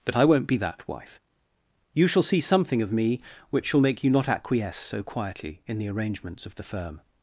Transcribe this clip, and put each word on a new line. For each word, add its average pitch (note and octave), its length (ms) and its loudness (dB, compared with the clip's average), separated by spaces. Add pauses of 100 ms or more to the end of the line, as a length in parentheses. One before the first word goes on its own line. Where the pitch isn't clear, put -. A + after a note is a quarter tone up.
But A#2+ 100 -2
I B2 100 6
won't D3 220 4
be C3 100 0
that F#2+ 300 -6
wife. - 320 -12 (720)
You E3+ 140 4
shall F3 160 4
see F3+ 180 2
something F3 400 2
of G2+ 100 -2
me A2+ 300 0 (280)
which - 160 -2
shall C#3+ 160 4
make C3+ 220 2
you C#3 60 4
not C3 200 2
acquiesce G#2+ 480 -2
so - 260 -8
quietly F#2+ 640 -8
in A2 120 -6
the G#2+ 100 -4
arrangements G2+ 580 -6
of - 100 -14
the - 80 -14
firm." E2+ 380 -8 (220)